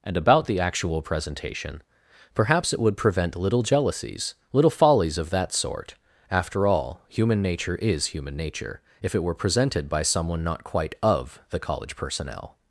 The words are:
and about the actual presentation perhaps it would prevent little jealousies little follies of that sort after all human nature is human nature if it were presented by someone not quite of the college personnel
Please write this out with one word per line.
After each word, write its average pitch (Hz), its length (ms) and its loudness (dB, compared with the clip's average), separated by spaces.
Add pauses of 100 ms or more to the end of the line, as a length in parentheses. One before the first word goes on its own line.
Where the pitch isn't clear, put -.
and 92 140 -4
about 123 280 6
the 98 140 0
actual 87 420 -2
presentation - 800 -6 (520)
perhaps 143 400 2
it - 60 -4
would 107 180 4
prevent 90 380 2
little 98 260 0
jealousies 110 720 -2 (180)
little 151 180 6
follies 107 460 4
of 80 120 -4
that 92 240 -2
sort - 420 -6 (340)
after 95 360 0
all 78 440 0
human 110 320 2
nature 90 340 -2
is 87 320 0
human 71 300 -8
nature - 420 -6 (220)
if - 120 -2
it 92 100 2
were 85 120 -2
presented 90 540 0
by 78 140 0
someone 82 420 0
not 82 180 -4
quite - 400 -4
of 80 460 0
the - 100 -4
college - 380 -6
personnel - 580 -8 (140)